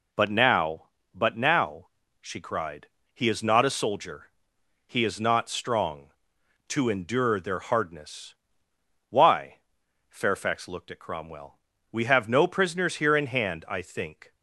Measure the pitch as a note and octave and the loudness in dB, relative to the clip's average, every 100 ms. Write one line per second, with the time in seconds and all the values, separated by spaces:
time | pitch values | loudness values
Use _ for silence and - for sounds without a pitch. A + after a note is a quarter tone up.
0 | _ - G#2 G#2 B2+ G2+ D#2+ D#2+ _ _ | _ 0 2 6 6 6 2 -6 _ _
1 | _ F#2 A2 G2+ C3+ E3 E2+ D#2 - _ | _ -2 -2 0 0 2 0 -6 -20 _
2 | _ _ - F#2+ - F#2 D#2 D2+ - _ | _ _ -14 -14 -8 -6 -6 -10 -20 _
3 | _ _ A#2 G2+ A2 A2 C3+ - A#2+ G2+ | _ _ -2 0 4 4 4 0 -4 -4
4 | F2+ D2 - _ _ _ _ _ _ B2 | -10 -16 -18 _ _ _ _ _ _ -2
5 | A2 F#2+ A2+ A#2 - - - A2+ E2+ C#2+ | 0 0 2 2 0 -8 -2 0 0 -4
6 | D2 _ _ _ _ _ _ D3 A#2+ G2 | -18 _ _ _ _ _ _ -2 0 -2
7 | E2 B2 B2 G2+ F#2 F2+ - A#2 F2+ D#2+ | -2 -2 0 0 -2 -6 0 0 0 -10
8 | D2+ - - _ _ _ _ _ _ _ | -16 -18 -18 _ _ _ _ _ _ _
9 | _ A2+ D#3+ F2+ C#2 - _ _ _ _ | _ 6 6 6 -2 -20 _ _ _ _
10 | _ - G#2+ F#2+ G2 E2+ - F2+ - F2 | _ -4 -2 0 -2 -6 -8 -12 -12 -18
11 | - E2+ D#2+ D2+ C#2+ _ _ _ _ A2+ | -12 -10 -10 -16 -18 _ _ _ _ -4
12 | A#2 C3 G#2+ B2+ F3 - F#3 E3+ F3 - | 2 2 4 2 2 2 -2 -2 -4 0
13 | D3+ D3+ C#3+ B2+ G2+ E2 - F#2+ F2+ - | 2 2 0 -2 -2 -4 -8 -8 -8 -8
14 | E2 - - _ | -10 -12 -20 _